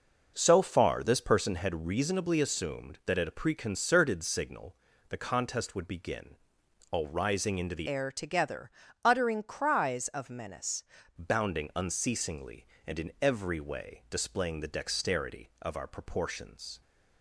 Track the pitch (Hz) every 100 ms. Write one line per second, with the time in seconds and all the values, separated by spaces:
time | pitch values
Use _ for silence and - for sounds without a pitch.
0 | _ _ _ - - 175 180 - 104 62
1 | 87 120 - 107 - 85 95 85 82 104
2 | 147 190 175 165 139 - 87 60 64 -
3 | - 90 80 - 160 151 110 95 - 175
4 | 147 90 - - 65 55 55 - _ _
5 | _ - - 123 123 120 - 101 85 87
6 | - 64 - - _ _ _ _ - 87
7 | 76 82 101 101 107 92 87 85 82 139
8 | 135 - 151 175 160 - - - - _
9 | 233 247 240 220 208 - 294 269 147 127
10 | - 143 135 123 107 87 - - _ -
11 | - - 85 110 104 80 76 - 92 -
12 | 131 117 - 76 64 58 - - - 80
13 | 80 - 139 117 92 82 71 67 50 -
14 | _ - - 101 87 80 78 - - -
15 | - 87 64 - - _ 82 80 67 -
16 | - 98 82 - 50 - - - _ _
17 | _ _